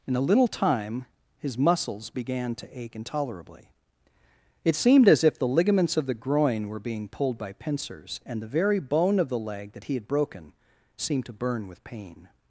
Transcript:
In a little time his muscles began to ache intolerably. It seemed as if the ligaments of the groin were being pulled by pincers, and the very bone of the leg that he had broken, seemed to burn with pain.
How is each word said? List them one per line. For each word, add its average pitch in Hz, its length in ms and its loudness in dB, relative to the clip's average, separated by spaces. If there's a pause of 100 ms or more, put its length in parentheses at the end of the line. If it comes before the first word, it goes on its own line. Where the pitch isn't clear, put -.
In 131 80 0
a 127 60 2
little 214 260 4
time 120 580 -2 (320)
his 123 200 -6
muscles 127 520 0
began 123 460 -4
to - 240 -14
ache 117 160 -10
intolerably. 110 720 -8 (920)
It 160 120 2
seemed 254 320 8
as 170 160 8
if 156 160 4
the 131 80 0
ligaments 180 500 2
of 147 80 -2
the 127 80 -2
groin 123 540 0
were 107 120 -8
being 107 280 -6
pulled 131 300 -4
by 101 160 -10
pincers, - 720 -8
and 113 180 -6
the 110 40 -12
very 185 320 0
bone 165 380 2
of 160 120 0
the 123 100 -2
leg 104 320 -8
that 107 140 -16
he 143 100 -4
had 107 120 -6
broken, 113 460 -4 (440)
seemed 135 280 -4
to 117 80 -12
burn 117 340 -4
with 92 160 -18
pain. 92 460 -14 (220)